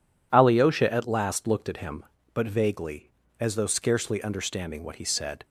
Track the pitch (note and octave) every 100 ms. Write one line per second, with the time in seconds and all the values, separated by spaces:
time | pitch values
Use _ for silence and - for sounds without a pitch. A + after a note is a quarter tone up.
0 | _ _ _ B2+ C3 A#2 D3 - A2 A#2+
1 | B2 A2 G2+ - A2 G#2+ - - E2+ D2+
2 | - _ _ - A2+ G#2+ G#2+ - E2 D2+
3 | _ _ _ _ A#2 G#2 G#2 - - A#2
4 | - G#2 G#2+ F#2+ - G2 E2+ D2+ D#2+ D#2
5 | E2 - D2+ C#2+ -